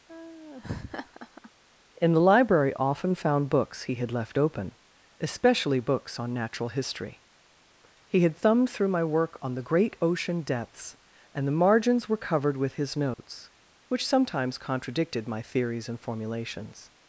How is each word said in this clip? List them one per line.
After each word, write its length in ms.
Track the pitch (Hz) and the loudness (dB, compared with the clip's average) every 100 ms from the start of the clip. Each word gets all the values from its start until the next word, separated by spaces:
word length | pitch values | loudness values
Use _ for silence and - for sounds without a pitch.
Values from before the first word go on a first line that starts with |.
| _ 330 330 320 311 269 - - - - - - - - - _ _ _ _ - | _ -18 -18 -18 -18 -16 -10 -10 -10 -14 -14 -20 -20 -20 -20 _ _ _ _ 0
In 140 | 170 | 4
the 80 | 160 | 6
library 540 | 180 214 247 170 139 | 8 6 6 4 2
often 400 | - 135 143 185 | 2 -2 0 -2
found 340 | 180 156 143 139 | 0 2 0 2
books 360 | 139 - - | 2 0 -6
he 100 | - | -6
had 180 | 120 117 | -4 -4
left 260 | 120 110 - | -4 -2 0
open, 380 | 151 - 95 - _ _ _ _ | 0 -2 -10 -12 _ _ _ _
especially 580 | 156 - 247 247 147 135 | -8 2 2 2 2 0
books 400 | 117 131 - - | 0 -2 -2 -10
on 140 | 120 | -6
natural 340 | 123 113 - 120 | -4 -6 -6 -6
history. 540 | 127 123 - 104 - _ _ _ _ _ _ _ _ | -4 -6 -8 -10 -14 _ _ _ _ _ _ _ _
He 160 | _ 185 | _ 4
had 140 | 170 | 4
thumbed 340 | 156 214 233 254 | 4 4 4 2
through 200 | - 196 | 0 0
my 160 | 180 | 2
work 340 | 165 156 160 - | 2 0 0 -4
on 140 | 131 | -6
the 80 | 127 | -6
great 320 | 123 165 170 - | 0 2 2 2
ocean 400 | 170 175 - 175 | 0 0 -2 -4
depths, 560 | 151 123 113 - - - _ _ - | -2 -4 -4 -12 -16 -16 _ _ -10
and 140 | 143 139 | -4 0
the 160 | 156 | 4
margins 460 | 180 226 233 247 - | 6 6 4 0 0
were 80 | 220 | -4
covered 400 | - 156 143 135 | 0 0 0 0
with 160 | 135 | -4
his 240 | - 139 147 | -2 -4 -2
notes, 520 | 143 117 - - - _ _ _ _ | -2 -4 -12 -20 -20 _ _ _ _
which 180 | 247 | -4
sometimes 520 | - 269 262 143 127 - | 2 2 2 0 -2 -4
contradicted 680 | - 131 - 123 160 120 110 | -4 -4 -2 -4 -2 -4 -6
my 140 | 110 | -8
theories 460 | - 127 120 117 113 | -2 -2 -2 -4 -8
and 120 | 117 | -8
formulations. 920 | - 113 110 117 113 - 113 - - _ | -6 -6 -6 -6 -6 -10 -12 -16 -20 _